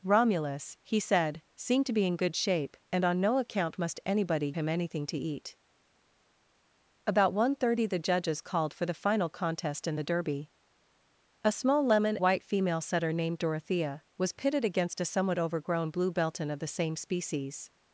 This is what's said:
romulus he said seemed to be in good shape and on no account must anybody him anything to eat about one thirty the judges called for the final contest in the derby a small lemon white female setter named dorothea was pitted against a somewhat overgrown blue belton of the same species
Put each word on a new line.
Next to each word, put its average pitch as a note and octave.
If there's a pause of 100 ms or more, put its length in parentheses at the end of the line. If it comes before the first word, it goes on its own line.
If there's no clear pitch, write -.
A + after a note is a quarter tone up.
romulus F#3
he -
said E3 (120)
seemed C4
to A#3+
be G#3
in F3+
good E3+
shape E3 (160)
and F#3
on F3
no A3
account G3
must E3+
anybody E3
him D#3+
anything E3
to D3+
eat - (1500)
about F#3+
one B3
thirty A#3
the G3+
judges E3+
called D#3+
for F3
the E3
final G3+
contest E3
in D#3
the D3+
derby D#3+ (920)
a G#3+
small C#4+
lemon G#3+
white F#3
female F#3
setter E3
named E3
dorothea D#3 (160)
was F#3
pitted C#4
against F3+
a F3
somewhat F#3+
overgrown E3
blue F3+
belton D#3+
of D3
the D#3+
same D#3+
species D3 (220)